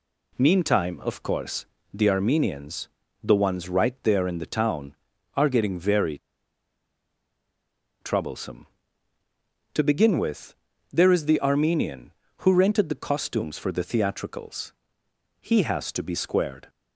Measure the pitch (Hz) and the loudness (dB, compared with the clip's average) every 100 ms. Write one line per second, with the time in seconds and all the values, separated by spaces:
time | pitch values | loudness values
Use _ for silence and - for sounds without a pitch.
0 | _ _ _ - 139 190 - 117 87 78 | _ _ _ 0 2 4 2 0 0 -4
1 | 117 - - 82 65 - - _ _ 104 | -8 -6 -4 -4 -4 -10 -14 _ _ 0
2 | 104 95 101 160 117 71 71 - - _ | 2 2 0 0 0 -4 -10 -12 -14 _
3 | _ _ 107 104 98 92 87 90 113 127 | _ _ 2 4 4 0 -2 0 0 0
4 | 110 98 92 87 80 - 113 78 69 - | 0 2 0 -4 -6 -2 -2 -2 -8 -16
5 | _ _ _ - 147 123 104 90 90 104 | _ _ _ -2 2 2 0 -2 0 0
6 | 87 73 _ _ _ _ _ _ _ _ | 0 -6 _ _ _ _ _ _ _ _
7 | _ _ _ _ _ _ _ _ _ _ | _ _ _ _ _ _ _ _ _ _
8 | - 101 78 65 - 60 - _ _ _ | -4 -2 -2 -10 -12 -14 -20 _ _ _
9 | _ _ _ _ _ _ _ - 143 147 | _ _ _ _ _ _ _ 0 0 4
10 | 220 147 82 73 - _ _ _ _ 143 | 4 4 0 -4 -14 _ _ _ _ 2
11 | 185 180 147 156 139 139 156 170 87 65 | 4 4 2 2 2 0 0 0 -2 -6
12 | 62 _ _ _ 185 180 190 214 165 - | -16 _ _ _ 2 4 4 2 0 -4
13 | - 143 - 110 80 - 95 87 85 113 | -2 -4 -2 -4 -4 -4 -4 -4 -2 0
14 | 101 - 98 - 50 - - _ _ _ | 0 -2 -10 -10 -12 -12 -14 _ _ _
15 | _ _ _ _ - 226 120 82 - - | _ _ _ _ 0 2 2 -2 -4 -8
16 | 85 85 - 101 78 67 - _ _ | -6 -6 -2 -2 -2 -8 -20 _ _